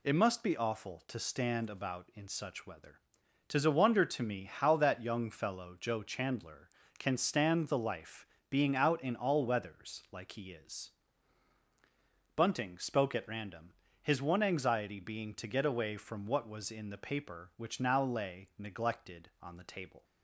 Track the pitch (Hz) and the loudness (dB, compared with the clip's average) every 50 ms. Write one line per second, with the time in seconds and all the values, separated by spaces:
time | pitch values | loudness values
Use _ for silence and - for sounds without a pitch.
0 | _ 143 143 165 214 240 233 - - 208 156 - 117 110 107 - - 98 85 85 | _ 4 6 6 6 6 4 2 0 -2 0 2 2 0 0 -2 -6 -10 -10 -12
1 | _ - - 113 - - - - 123 120 117 117 113 107 104 92 101 92 90 90 | _ -8 -6 -4 -4 -2 -2 0 0 0 0 0 -2 -4 -6 -6 -6 -6 -6 -6
2 | 92 - _ 104 101 98 - - 107 95 - - - - 85 80 - 78 71 _ | -10 -14 _ -14 -10 -8 -6 -6 -6 -8 -10 -12 -12 -12 -16 -14 -16 -20 -20 _
3 | _ _ _ _ _ _ _ _ _ _ - 147 139 160 143 151 190 233 226 208 | _ _ _ _ _ _ _ _ _ _ 0 4 4 4 6 6 6 6 6 4
4 | 170 - - - 123 107 104 95 98 98 - - 139 151 160 156 151 143 123 - | 4 2 2 -4 -2 -2 -2 -6 -8 -10 -6 2 4 4 6 6 6 4 4 2
5 | 104 117 117 120 117 110 - - - 101 95 92 90 90 90 - - 127 117 110 | 0 0 0 0 0 -4 -4 -4 -4 -4 -2 -4 -10 -12 -12 -6 -2 -2 -2 -2
6 | 101 - - - 127 135 131 104 85 80 78 73 87 _ _ _ _ _ _ - | -2 -6 -6 -4 -2 -2 -2 -4 -6 -12 -18 -18 -20 _ _ _ _ _ _ -2
7 | - 135 131 120 - - - 151 147 160 165 170 160 139 151 127 113 110 92 82 | 0 0 0 2 0 2 2 4 4 4 4 2 2 2 0 0 2 0 -2 -4
8 | 82 - - - - _ _ _ _ _ - 139 143 139 139 131 139 160 170 160 | -8 -14 -16 -16 -18 _ _ _ _ _ 2 2 4 4 4 4 4 4 4 2
9 | 131 131 120 - - 131 147 151 131 113 123 120 - 85 78 - - - - - | -2 -4 -4 0 2 2 4 4 4 4 2 0 0 -2 -14 -14 -14 -14 -14 -14
10 | - _ - 92 92 - - 113 95 92 87 76 69 - - - - - _ _ | -14 _ -12 -12 -12 -10 -12 -12 -12 -12 -14 -16 -14 -12 -10 -10 -10 -12 _ _
11 | _ _ _ _ _ _ _ _ _ _ _ _ _ _ _ _ _ _ _ _ | _ _ _ _ _ _ _ _ _ _ _ _ _ _ _ _ _ _ _ _
12 | _ _ _ _ _ _ _ - 165 202 180 - 113 92 90 85 - - - 135 | _ _ _ _ _ _ _ 4 4 4 4 0 -4 -6 -8 -8 -8 2 4 4
13 | 139 135 - 113 - - 110 113 110 101 85 82 80 87 - _ _ _ _ _ | 4 4 0 -4 -4 -4 -6 -6 -6 -8 -10 -14 -18 -20 -20 _ _ _ _ _
14 | _ - 147 123 139 147 175 208 214 196 180 151 127 127 117 110 104 98 104 98 | _ 0 0 2 4 2 4 4 4 4 2 4 4 4 2 2 0 -4 -8 -10
15 | 85 107 107 110 110 107 104 - - 104 104 131 143 151 127 117 113 107 107 98 | -8 -8 -6 -6 -6 -6 -8 -8 -8 -2 -2 0 0 2 0 0 0 -2 -2 -6
16 | - - 113 104 101 107 127 143 123 110 107 107 101 - 110 110 107 101 101 98 | -8 -8 -8 -6 -2 0 0 0 0 -4 -10 -8 -8 -8 -8 -8 -8 -8 -8 -10
17 | - - 143 143 139 - 87 85 87 - _ - 113 110 - - 127 127 127 139 | -6 -4 -4 -4 -4 -6 -12 -12 -14 -16 _ -10 -8 -8 -4 -2 2 2 4 4
18 | 139 131 120 113 104 92 87 92 95 _ _ - 101 104 90 117 113 117 113 - | 2 0 0 -2 -4 -4 -6 -10 -16 _ _ -12 -12 -10 -6 0 0 0 0 -2
19 | _ - 87 85 85 - _ _ - 90 87 87 87 - - 98 92 90 - 73 | _ -16 -16 -16 -18 -20 _ _ -16 -14 -14 -14 -16 -12 -12 -12 -12 -12 -16 -20
20 | _ _ _ _ | _ _ _ _